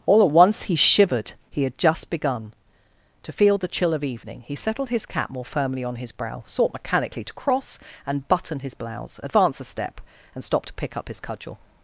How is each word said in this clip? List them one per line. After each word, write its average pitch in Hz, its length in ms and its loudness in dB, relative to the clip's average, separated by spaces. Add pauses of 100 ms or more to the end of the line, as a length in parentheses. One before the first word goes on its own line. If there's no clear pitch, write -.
All 208 160 6
at 180 80 6
once 175 340 6
he 180 120 0
shivered; 156 580 4 (160)
he 143 140 -2
had 131 140 -4
just - 320 2
begun 123 440 -4 (720)
to - 80 -12
feel 202 260 4
the 185 100 -4
chill 170 260 0
of 147 100 -2
evening. 117 440 -8
He 139 80 -6
settled 226 340 0
his 233 160 0
cap - 240 -4
more 127 160 -6
firmly 131 380 -2
on 123 140 -6
his 120 140 -8
brow, 117 340 -8
sought - 280 0
mechanically - 500 -4
to - 100 -12
cross - 440 -2 (280)
and 139 220 -4
button 170 320 -2
his 131 140 -8
blouse, 113 480 -10
advance 180 380 2
a 143 40 -4
step - 380 -2 (320)
and 131 100 -6
stopped - 260 -2
to - 60 -14
pick - 220 -6
up - 120 -6
his - 120 -2
cudgel. - 400 -10 (240)